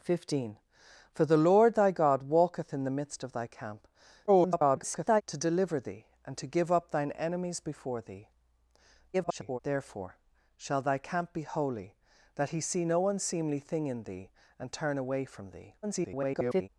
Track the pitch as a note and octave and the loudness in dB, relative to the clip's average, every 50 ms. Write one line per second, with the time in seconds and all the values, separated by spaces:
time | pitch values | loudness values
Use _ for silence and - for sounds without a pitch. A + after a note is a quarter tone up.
0 | _ - F3+ E3 - - D3+ C#3 B2 G#2+ G#2 - _ _ _ _ - - - - | _ 0 -2 -2 0 -2 -2 -2 -2 -4 -10 -14 _ _ _ _ -20 -20 -20 -20
1 | - _ _ - D#3+ C#3+ D#3+ D#3 D#3 F3 F#3+ G#3 A3+ A#3 A3 A3 G3+ G3 F3+ - | -20 _ _ 0 4 6 6 6 8 8 8 8 6 6 6 4 4 4 4 4
2 | D#3+ C#3+ C3+ B2+ C3+ C#3 D3+ E3 F3 F3 - - D#3 - - C#3 C3+ C3 C3+ C#3+ | 4 4 4 2 0 2 4 4 4 4 2 -8 -8 -6 -6 -4 -2 -2 -2 -4
3 | D3 _ - - - B2 - A#2+ A#2 A#2+ - - - G#2+ G#2 G#2+ _ _ _ _ | -4 _ -8 -10 -10 -8 -6 -8 -8 -8 -10 -12 -12 -12 -12 -14 _ _ _ _
4 | - - - _ _ - G3+ F#3 E3+ F3+ F3 E3 D3+ C#3+ C3+ D3+ - - - - | -20 -20 -20 _ _ 6 6 6 6 4 4 2 4 4 4 2 0 -8 -6 -4
5 | D#3+ - A3 G#3+ _ - - C#3+ E3 E3 E3+ F3+ F#3+ F3 E3 C#3 - G#2+ F#2+ G#2+ | 2 4 4 2 _ -2 -8 -2 -2 0 2 2 0 0 -2 -4 -4 -6 -14 -14
6 | _ _ _ _ _ - - - - C3 C3 E3+ F3 D#3+ F3+ E3+ E3+ _ - D3+ | _ _ _ _ _ -14 -12 -12 -12 -2 0 0 2 4 2 0 2 _ -2 -2
7 | D3 C#3+ - - D#3 E3 F3+ F3 F3+ F3 F3 - _ D#3+ C#3+ - - C3+ B2 A#2 | -2 -2 -4 -4 -4 -4 -4 -4 -4 -6 -8 -8 _ -10 -10 -8 -6 -6 -6 -6
8 | A2 - G2 G2 G#2+ _ _ _ _ _ _ _ _ _ _ _ _ _ _ _ | -8 -10 -16 -16 -16 _ _ _ _ _ _ _ _ _ _ _ _ _ _ _
9 | _ _ - F#3 F3 - - - - - B2+ B2 _ D3 C#3+ C#3 C3 - - G#2 | _ _ -4 -2 -2 -2 -6 -8 -8 -8 -8 -6 _ -2 -2 -2 -4 -6 -10 -10
10 | F#2 F#2 - _ _ _ _ _ _ _ _ _ - - D3 C#3 B2+ C#3+ C#3 C3+ | -10 -10 -14 _ _ _ _ _ _ _ _ _ -6 -2 -2 0 0 0 -2 -2
11 | - - - F3 F3 - _ E3 D3 - - D#3+ D3 C#3 B2 G#2+ F#2 A2 _ _ | -4 -4 -4 -4 -4 -4 _ -10 -10 -6 -2 -2 -2 -2 -2 -6 -8 -14 _ _
12 | _ _ _ _ _ _ _ - C#3+ - - D#3+ D3 - - F3+ E3+ E3 E3 F3 | _ _ _ _ _ _ _ -4 -4 -2 -2 -6 -4 -2 -2 -2 0 2 2 2
13 | F#3 G3+ G3+ G3 - - F#3+ E3 D#3+ D3+ C#3+ C#3+ - - F3 D#3+ D3+ C#3 B2 A#2 | 2 2 0 -2 -4 -4 -2 -2 -2 -2 -2 -4 -4 -4 -4 -4 -2 -2 -4 -6
14 | G#2 G#2+ F#2+ F#2 F#2+ - _ _ _ _ _ _ B2 B2+ - - E3 D3 C#3+ C#3 | -8 -10 -10 -10 -12 -16 _ _ _ _ _ _ -12 -12 -8 -6 -4 -4 -2 -2
15 | C3 B2+ C3+ C3+ C3+ - - - G2+ F#2+ - F2 F#2+ G2+ _ _ - G#3 G3 - | -4 -2 -4 -4 -4 -6 -10 -14 -14 -14 -14 -16 -18 -20 _ _ -8 -6 -4 -4
16 | E3+ G#2+ F#2 C3+ C#3 C3+ C3+ - B2 - - F#3+ F#3 G3 _ | -4 -4 -4 -4 -2 -2 -2 -2 -2 0 0 -2 -4 -2 _